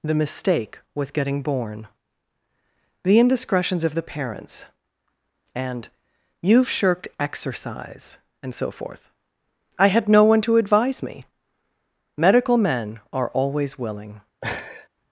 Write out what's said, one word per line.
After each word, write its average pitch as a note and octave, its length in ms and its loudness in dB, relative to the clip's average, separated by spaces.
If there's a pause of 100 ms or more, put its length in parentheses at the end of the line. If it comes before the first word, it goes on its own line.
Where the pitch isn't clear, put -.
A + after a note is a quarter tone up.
The D#3 120 0
mistake D3+ 640 -2 (160)
was C#3+ 160 -4
getting C#3 320 -2
born. A2 440 -4 (1160)
The G3+ 160 6
indiscretions G3 640 2
of D#3 100 -2
the D#3+ 80 -2
parents. A#2 640 -10 (880)
And B2+ 360 -6 (520)
you've A#3 280 4
shirked F3+ 380 -2 (120)
exercise, - 960 -8 (240)
and C3 140 -8
so B2+ 180 -4
forth." - 380 -12 (680)
"I G3 100 6
had G3 200 2
no G#3+ 160 8
one A3 180 6
to A3+ 140 2
advise A3+ 460 2
me." - 240 -10 (880)
"Medical A#3+ 400 4
men B2 460 0 (100)
are C3 200 0
always C#3 460 -2
willing." G#2 440 -8 (880)